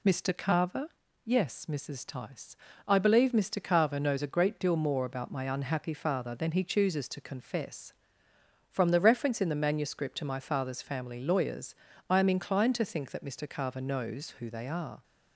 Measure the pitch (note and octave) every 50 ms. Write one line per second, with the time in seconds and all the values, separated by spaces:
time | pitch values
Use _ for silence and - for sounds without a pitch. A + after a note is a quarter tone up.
0 | _ G3 F3+ - _ - F3 - - - G3+ F3 F3+ F#3 - B3+ C#4+ E4+ _ _
1 | _ _ _ _ _ A3 A#3+ B3 E3+ B2 - - - - D3+ C#3 - - C#3+ B2+
2 | - - - C3 A#2 B2 C3+ - - - - _ - - - - - - G3+ G3
3 | F#3 G#3+ G#3+ A#3 C4 B3+ B3 A3 F#3+ - - F#3+ - - F#3 E3+ D#3+ C#3+ C#3+ C#3
4 | C#3+ D3 C#3 C3 D3 C#3 - F3 F3+ G#3 - _ - F3+ E3+ D#3+ D#3 D3+ C#3 C3
5 | B2+ B2+ - B2+ B2 - - C#3 C3 C3+ C3+ C#3 C#3 B2+ D#3+ D#3 - E3+ D3+ -
6 | - D#3 C#3 B2+ A#2+ B2 A#2+ A#2+ D#3+ D#3+ D3+ F#3 F#3 - - G#3 G3+ F#3+ D#3+ D3+
7 | C3 - - D3 _ - C3+ B2+ - - - E3 C3+ - - - - - _ _
8 | _ _ _ _ _ _ _ _ _ _ _ _ _ _ _ - F3+ E3+ E3+ F3
9 | F3 G#3+ B3 - - C#4 A#3 - G3 E3+ D3+ D3 D3+ D3 D3+ D3+ D3 - - -
10 | D3 C3 _ - D3+ C#3+ C3+ C3+ - - D3+ C#3 C3 B2+ B2 - - - C#3+ C3
11 | B2 B2 A#2+ B2 B2+ D3+ F3+ G3 D3 A#2+ A#2+ C3 C3 - - _ - - - -
12 | _ _ F#3 F#3+ F#3+ F#3+ F#3 F#3 - - G3 G3 A3 B3+ B3 - A3 - - D#3+
13 | C#3 - - - - C#3+ - - D3+ - - - C3+ B2+ - C3 C3 C3+ C#3 C3
14 | A#2+ G#2+ G#2+ C3+ D3 - - - A#2+ A2+ A2+ A2+ A#2+ C3 D#3 F3 D#3+ B2+ A#2 -
15 | _ _ _ _ _ _ _